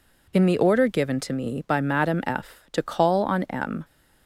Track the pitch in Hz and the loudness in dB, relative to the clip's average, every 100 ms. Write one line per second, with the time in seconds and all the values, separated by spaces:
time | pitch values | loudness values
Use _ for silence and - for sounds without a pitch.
0 | _ _ _ 190 185 175 180 220 254 - | _ _ _ 2 4 4 4 4 2 0
1 | 139 131 - 135 127 139 - 143 139 143 | -2 -2 -4 -6 -6 -8 -2 -2 0 0
2 | 156 170 - 127 - - _ - - - | 0 0 -2 -6 -8 -20 _ -6 -6 0
3 | 170 190 202 185 - 127 - 53 165 _ | 2 2 0 -2 -2 -6 -6 -8 -12 _
4 | _ _ | _ _